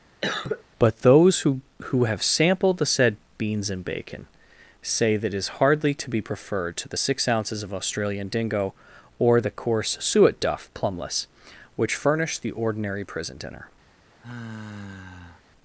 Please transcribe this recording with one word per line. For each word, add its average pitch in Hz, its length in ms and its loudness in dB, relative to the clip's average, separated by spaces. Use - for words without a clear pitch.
But 113 240 4
those 160 380 8
who 135 160 2
who 123 220 2
have 107 180 -4
sampled 185 540 2
the - 80 0
said 120 320 2
"beans 107 320 -2
and 92 140 -6
bacon" - 420 -10
say 110 340 2
that 101 180 -2
it 101 40 -2
is - 220 -6
hardly 147 340 4
to - 160 -8
be 113 120 0
preferred 92 560 -6
to - 100 -10
the - 100 -8
six - 320 -2
ounces 110 360 -2
of 98 100 -8
Australian 101 560 -4
dingo 104 440 -2
or 120 220 6
the 110 100 -2
coarse - 480 -2
suet - 400 4
duff 78 340 -2
(plumless) 90 540 -6
which 113 200 0
furnish 156 440 -2
the 117 120 -6
ordinary 107 520 -4
prison 80 340 -10
dinner. - 340 -14